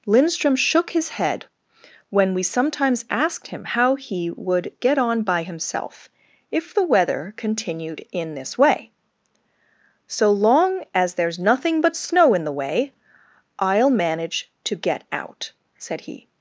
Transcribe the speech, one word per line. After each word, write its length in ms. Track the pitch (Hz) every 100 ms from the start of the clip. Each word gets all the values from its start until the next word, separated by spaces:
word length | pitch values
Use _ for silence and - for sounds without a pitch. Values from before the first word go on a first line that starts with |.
| -
Lindström 500 | 220 320 - 294 262
shook 340 | - 320 339
his 180 | 339 320
head 360 | - 165 - - _ _ _ - _ _
when 240 | 196 190
we 100 | 185
sometimes 600 | 185 247 294 - 269 240 -
asked 380 | 220 320 - -
him 180 | 160
how 300 | - 226 254
he 360 | 269 - 180 170
would 380 | - 180 180 175 _
get 160 | 247 285
on 260 | 240 226
by 200 | 214 175
himself 680 | 165 170 - - - - - _ _ _ _
if 220 | 320 320
the 120 | -
weather 500 | 349 214 175 135 175 -
continued 680 | 214 220 - 165 160 160 -
in 220 | 180 165
this 220 | 147 135 -
way. 360 | 285 - - _ _ _ _ _ _ _ _ _ _ _ _
"So 240 | - 208
long 540 | 202 214 277 370 381 -
as 200 | 185 180
there's 240 | 180 170 170
nothing 420 | 185 262 330 320
but 160 | 330 320
snow 380 | - 349 311
in 100 | 185
the 80 | 151
way, 400 | 143 139 165 277 _ _ _ _ _ _ -
I'll 320 | 190 202 269
manage 600 | 233 170 160 165 - - _
to 100 | -
get 300 | 170 180 143 _
out," 420 | 151 - - - _ _ _
said 260 | - 160
he. 260 | - - _ _